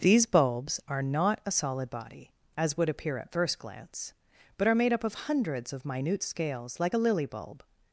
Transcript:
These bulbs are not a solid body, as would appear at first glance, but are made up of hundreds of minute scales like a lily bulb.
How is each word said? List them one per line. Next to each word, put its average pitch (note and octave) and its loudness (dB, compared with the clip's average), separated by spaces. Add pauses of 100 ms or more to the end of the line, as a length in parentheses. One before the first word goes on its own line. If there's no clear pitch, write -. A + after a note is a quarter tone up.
These A3 8
bulbs C3 2
are C#3 -2
not D#3 0
a G3 -4
solid C3+ -2
body, A#2 -12 (260)
as D3+ 0
would E3 2
appear D3 -4
at - -12
first E3+ -2
glance, - -12 (440)
but G3 2
are A3+ 4
made A#3+ 4
up A#3 0
of A3 -2
hundreds E3 -2
of C3+ -10
minute C#3+ -2
scales B2+ -6
like F3+ 0
a A#3 0
lily A3+ 2
bulb. A#2 -10 (280)